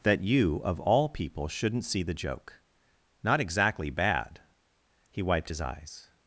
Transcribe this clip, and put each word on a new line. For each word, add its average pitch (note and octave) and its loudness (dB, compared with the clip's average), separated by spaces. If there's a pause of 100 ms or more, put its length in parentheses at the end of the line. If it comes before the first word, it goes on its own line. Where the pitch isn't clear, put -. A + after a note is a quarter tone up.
That F#2+ 4
you, G2+ 4
of F2 0
all C#3 4
people, D2+ -4
shouldn't A2+ -2
see G2+ -2
the E2+ -2
joke. - -8 (640)
Not C3+ 2
exactly G2 0
bad!" D#2 -2 (680)
He G2+ -6
wiped F2 0
his D#2+ -6
eyes. D2 -10 (180)